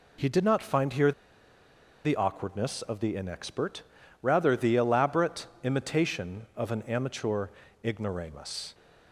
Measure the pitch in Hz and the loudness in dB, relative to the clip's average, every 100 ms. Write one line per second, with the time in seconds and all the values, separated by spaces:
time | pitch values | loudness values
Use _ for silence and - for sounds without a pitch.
0 | _ - 139 170 202 214 - 139 139 131 | _ -4 0 2 4 2 2 0 2 4
1 | 143 139 _ _ _ _ _ _ - - | 2 2 _ _ _ _ _ _ -20 -6
2 | 151 135 98 - 98 95 120 - - 107 | -2 2 0 0 -6 -2 -4 -4 -8 -2
3 | 107 98 92 85 - - 170 - - - | -2 -2 -6 -8 -8 -6 -6 -6 -20 -20
4 | - - 123 165 165 123 120 120 120 117 | -20 -4 2 4 4 4 4 4 4 4
5 | 139 156 170 - - - 127 135 - 156 | 4 2 0 -4 -14 -6 -2 -2 0 0
6 | 143 - 87 95 113 - 110 113 113 117 | 0 -2 -8 -10 -12 -6 -4 -4 -2 -4
7 | 127 - 113 104 98 - - _ 117 110 | -4 -4 -2 -2 -4 -10 -20 _ -6 -4
8 | 104 90 82 73 - - - - _ _ | -4 -4 -8 -12 -12 -12 -12 -16 _ _
9 | _ | _